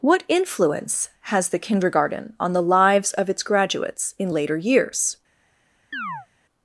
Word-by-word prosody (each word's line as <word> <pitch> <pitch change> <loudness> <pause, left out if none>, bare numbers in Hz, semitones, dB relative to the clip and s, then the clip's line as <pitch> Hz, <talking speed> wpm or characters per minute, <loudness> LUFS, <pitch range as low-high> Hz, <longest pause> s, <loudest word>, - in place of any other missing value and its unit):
"What 345 +8 +4
influence 360 +1 0 0.2
has 190 -4 0
the 175 - -2
kindergarten 185 +2 -1
on 180 - -2
the 180 -1 +1
lives 195 +3 +4
of 195 0 -2
its 190 - -2
graduates 195 -2 -1
in 195 -1 -4
later 155 -2 -2
years? 240 +10 +1
195 Hz, 125 wpm, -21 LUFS, 180-215 Hz, 0.2 s, What